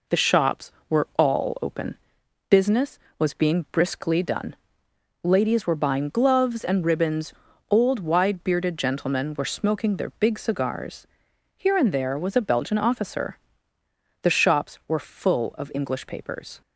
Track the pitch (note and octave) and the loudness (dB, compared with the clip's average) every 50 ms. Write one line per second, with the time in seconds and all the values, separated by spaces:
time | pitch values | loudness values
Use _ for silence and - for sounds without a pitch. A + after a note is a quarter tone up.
0 | _ _ - E3 - - - D#3+ C#3 C3+ - _ - - _ _ _ _ D#3 D3+ | _ _ -2 0 2 2 4 4 4 2 -2 _ -12 -20 _ _ _ _ 0 0
1 | D3 _ _ - D#3+ C#3 C3+ - - - - - - - _ - - - - _ | 0 _ _ 2 2 2 2 0 -2 -4 -4 -4 -6 -6 _ -6 -8 -8 -8 _
2 | _ _ _ _ _ _ _ _ _ _ G3+ F#3+ F#3+ G3+ G#3 A#3+ C#4 - - _ | _ _ _ _ _ _ _ _ _ _ 4 4 6 4 2 0 0 -2 -8 _
3 | _ _ _ _ D#3 D3+ - - D3+ D3+ E3 F3 D#3 _ - E3 F3 - - _ | _ _ _ _ -2 -2 0 0 0 2 2 0 -4 _ 0 0 0 0 -2 _
4 | - D#3+ E3 E3 F3+ - A2+ - - - - _ _ _ _ _ _ _ _ _ | -4 -2 -2 -2 -2 -2 -4 -6 -6 -10 -12 _ _ _ _ _ _ _ _ _
5 | _ _ _ _ - F3 F#3 G3 A3 G#3+ A3+ A3+ - - E3 D3+ D3+ C#3 C3+ C#3 | _ _ _ _ 2 4 4 4 4 2 0 0 0 -2 -2 0 0 0 0 0
6 | C#3+ D3 - A#3 B3+ C4+ C4 C4 B3+ B3 A#3 A3+ - - F#3+ F#3+ D#3+ E3 E3 D#3 | -2 -2 0 2 2 4 4 2 2 0 -2 -6 -2 -2 -2 0 2 0 2 2
7 | E3 D#3 D#3 D#3 D#3 - - _ _ _ _ _ _ _ G3+ A3 A#3+ B3+ C4+ A3 | 2 0 0 -4 -4 -8 -12 _ _ _ _ _ _ _ 2 4 4 2 0 -2
8 | F3 D#3 E3 F3+ F#3 G3+ G3+ F3 _ F#3+ F3 F3 F3 F3+ E3+ D3+ - B2+ C3+ C#3 | -2 0 2 2 2 2 0 -2 _ -2 0 0 0 -2 -4 -2 -2 -2 -2 -2
9 | - C#3 C#3 C3 C3+ D3+ D3 - C#3 - - - - G3+ G#3+ G3+ - G#3+ G3+ E3 | -4 -4 -2 -2 -4 -4 -4 -6 -6 -6 -4 -2 -2 -2 0 0 -2 -2 -2 -2
10 | C#3 - _ _ G#3 A#3 G#3+ - - - G#3 - C3 B2 - - C2 - - - | -6 -8 _ _ 0 0 0 -2 -4 -6 -2 -2 -4 -4 -4 -8 -10 -12 -12 -16
11 | - _ _ _ _ _ _ _ _ _ _ _ - F#4+ G4 F#4+ D4 G3 C#3+ C3+ | -20 _ _ _ _ _ _ _ _ _ _ _ -2 0 2 2 2 2 0 0
12 | C3 B2+ C#3 D3 E3+ G3 - B3 G#3+ - B2 A#2+ C#3 - G#3 G#3+ G3+ A#3 B3+ - | -2 -2 -4 -4 -4 0 0 -2 0 2 0 0 2 0 -2 0 2 0 0 0
13 | G#3+ - - - - - - _ _ _ _ _ _ _ _ _ _ _ _ _ | -4 -6 -4 -6 -6 -6 -8 _ _ _ _ _ _ _ _ _ _ _ _ _
14 | _ _ _ _ - F3 - - - F#3+ D#3+ D3 C#3+ - - - _ - D#3+ D3 | _ _ _ _ 0 0 2 4 2 4 2 2 -2 -6 -14 -20 _ -4 -4 -4
15 | - - - - - G3 D#3+ B2 A#2+ - - - C#3+ D3 - C#3+ C#3 C3 C3 C3 | -4 -10 -20 -2 0 0 2 2 -2 -4 -6 -8 -10 -6 -4 -6 -4 -4 -4 -6
16 | - - - - - - - - - - - - _ _ _ | -6 -10 -10 -10 -8 -10 -10 -10 -12 -16 -20 -20 _ _ _